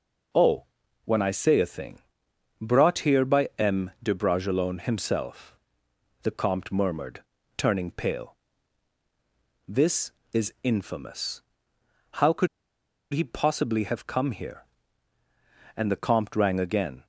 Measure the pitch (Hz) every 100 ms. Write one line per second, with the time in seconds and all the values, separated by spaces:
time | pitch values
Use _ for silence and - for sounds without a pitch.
0 | _ _ _ 170 160 69 _ _ _ _
1 | - 110 98 98 - 135 90 - 58 -
2 | _ _ _ _ _ _ 110 123 160 -
3 | 156 135 131 143 143 - 104 95 92 -
4 | - 92 101 90 95 92 92 92 - 110
5 | - 85 62 - - _ _ _ _ _
6 | _ _ 107 - 101 92 - 95 95 80
7 | 65 - _ _ _ - 127 98 87 -
8 | 104 67 57 _ _ _ _ _ _ _
9 | _ _ _ _ _ _ - 107 165 -
10 | - _ _ 113 104 _ 127 107 - 76
11 | 62 - - - _ _ _ _ _ _
12 | _ - 151 165 175 _ _ _ _ _
13 | _ 143 151 - 156 - 131 110 104 120
14 | - 127 139 104 73 - _ _ _ _
15 | _ _ _ _ _ _ - - 110 98
16 | - 113 107 107 101 92 90 104 87 65